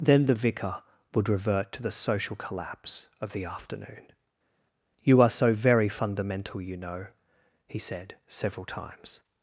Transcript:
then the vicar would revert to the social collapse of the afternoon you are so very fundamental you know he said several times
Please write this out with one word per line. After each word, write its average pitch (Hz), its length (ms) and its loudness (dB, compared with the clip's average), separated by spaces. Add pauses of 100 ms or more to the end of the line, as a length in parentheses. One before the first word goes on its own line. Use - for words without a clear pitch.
then 143 220 8
the 131 80 4
vicar 110 480 -2 (320)
would 107 160 2
revert 98 440 0
to - 100 -12
the 110 80 -2
social - 440 -2
collapse - 720 -8 (140)
of 104 120 -8
the 95 120 -4
afternoon 104 640 -12 (960)
you 127 200 8
are 117 80 6
so 117 240 2
very 113 340 4
fundamental 98 720 -4
you 92 160 -10
know 90 300 -10 (600)
he - 120 -8
said 92 360 -6 (120)
several - 400 -4
times - 560 -12 (200)